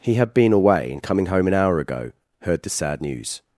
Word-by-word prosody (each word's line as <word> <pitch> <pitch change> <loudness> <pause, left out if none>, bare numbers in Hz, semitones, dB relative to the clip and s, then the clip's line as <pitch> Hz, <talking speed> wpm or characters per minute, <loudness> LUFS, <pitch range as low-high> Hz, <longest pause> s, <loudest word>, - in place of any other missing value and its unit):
He 115 - 0
had 120 -1 +1
been 120 -3 +5
away, 100 -10 +3
and 70 +1 -10
coming 95 -1 -1
home 95 0 +1
an 95 - +2
hour 95 -3 +2
ago, 65 -4 -7 0.3
heard - - -3
the - - -9
sad 75 +2 -3
news. 70 -5 -7
95 Hz, 235 wpm, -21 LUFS, 70-100 Hz, 0.3 s, been